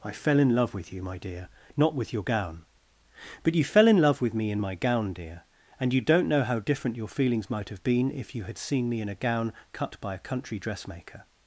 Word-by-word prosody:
"I 105 - -7
fell 145 +7 +2
in 130 -4 +5
love 120 -2 +2
with 90 -4 -9
you, 95 - -8
my 95 0 -8
dear, 90 -1 -10 0.3
not 155 +1 +3
with 120 -3 -4
your 105 -3 -3
gown." 90 -7 -3 0.8
"But 165 +1 +2
you 155 - +4
fell 215 +9 +7
in 220 -3 +8
love 145 -5 +5
with 115 -2 0
me 110 -1 -1
in 105 0 -2
my 95 -2 -3
gown, 110 -1 0
dear; 85 -1 -13 0.4
and 130 -1 0
you 130 - +4
don't 165 +3 +4
know 145 -3 +3
how 120 -1 -1
different 125 0 -2
your 110 -2 -7
feelings 120 -6 0
might 105 -2 -5
have 100 -4 -12
been 125 +1 +2
if 140 -1 -9
you 115 -5 -6
had - - -10
seen 125 -4 -1
me 115 -2 -2
in 105 - -5
a 100 - -7
gown 115 0 -1 0.2
cut - - -7
by 95 -1 -5
a - - -13
country 125 -3 -6
dressmaker." 95 -5 -10
115 Hz, 245 wpm, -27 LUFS, 100-130 Hz, 0.8 s, in